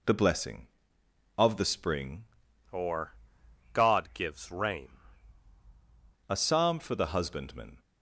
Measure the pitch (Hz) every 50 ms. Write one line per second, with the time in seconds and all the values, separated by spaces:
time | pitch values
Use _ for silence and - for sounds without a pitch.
0 | _ - 110 - 104 90 80 - - 62 53 - - _ _ _ _ _ _ _
1 | _ _ _ _ _ _ _ - 110 113 107 92 98 - - - - 87 78 71
2 | 67 65 71 98 113 - _ _ _ _ _ _ _ - - 92 90 87 85 80
3 | 80 - - - - - _ _ - - - _ _ - - 120 113 113 107 95
4 | 85 - - - 90 80 73 - - - 87 90 104 107 95 76 65 62 - -
5 | - - - - - - - - _ - - - _ - - - _ _ - -
6 | - - _ _ _ - - - - - 160 160 170 170 165 160 - - 123 95
7 | 92 76 82 90 87 71 - 73 69 67 - 64 55 53 - - _ _ _ _